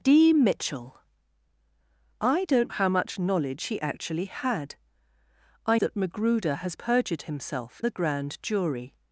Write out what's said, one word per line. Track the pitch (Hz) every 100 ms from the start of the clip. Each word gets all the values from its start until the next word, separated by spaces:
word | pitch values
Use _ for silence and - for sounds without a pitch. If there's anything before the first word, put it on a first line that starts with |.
D. | - 302 320
Mitchell. | 320 226 - - 131 120 - _ _ _ _ _ _ _ _ _ _ _ _
I | 226 311
don't | 381 254 240
how | - 190
much | 185 - -
knowledge | 180 190 139 139 -
he | 226
actually | 151 - - 160
had. | 202 - 262 196 143 - _ _ _ _ _ _ _ _
I | - 226
that | - 208
Magruder | 190 208 226 233 196
has | 185 180
perjured | - - 247 240 165
himself | - 147 - 139 120 -
the | 233
Grand | - 165 143 139 -
Jury. | - 208 175 127 123 _ _